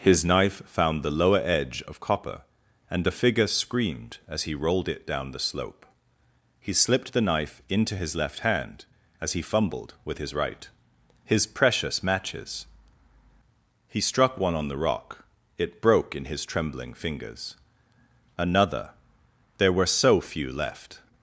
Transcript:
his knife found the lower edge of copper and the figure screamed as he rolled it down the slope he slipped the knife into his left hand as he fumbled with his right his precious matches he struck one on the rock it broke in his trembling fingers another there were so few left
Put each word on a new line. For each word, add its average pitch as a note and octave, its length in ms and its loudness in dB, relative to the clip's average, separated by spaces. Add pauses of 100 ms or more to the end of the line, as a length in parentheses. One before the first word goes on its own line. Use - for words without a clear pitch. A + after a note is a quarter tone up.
his E2+ 240 4
knife F#2+ 400 2
found D#2+ 380 0
the D2 80 -2
lower F2+ 340 4
edge C#2+ 420 -2
of - 120 -14
copper - 420 -4 (480)
and F2 160 -2
the F#2 60 2
figure A#2 340 2
screamed D#2 720 -4 (100)
as D#2 160 -8
he D#2 120 -4
rolled E2 340 0
it D2+ 160 -8
down C2+ 260 -6
the C2 160 -6
slope B1 380 -8 (720)
he - 140 -6
slipped B2 400 0
the B2+ 80 2
knife D#2+ 480 0
into G#2+ 280 0
his E2 200 -6
left D2+ 240 -2
hand C2+ 460 -4 (360)
as D#2+ 120 -4
he F2 80 -2
fumbled D#2 540 -2 (100)
with D2 120 -6
his C#2 160 -8
right C#2 360 -4 (560)
his G#2+ 220 2
precious - 540 0
matches - 640 -4 (1200)
he A2 100 -2
struck B2+ 380 2
one F#2 180 2
on D2+ 140 -2
the C#2 80 -6
rock D2 480 -4 (320)
it - 240 -4
broke G#2 340 4
in C#2 120 -8
his D2+ 180 -8
trembling C2 480 -6
fingers A#1+ 640 -10 (800)
another F2 540 2 (680)
there F#2+ 160 6
were F2+ 140 4
so G#2+ 340 4
few C2+ 320 -6
left - 480 -8 (220)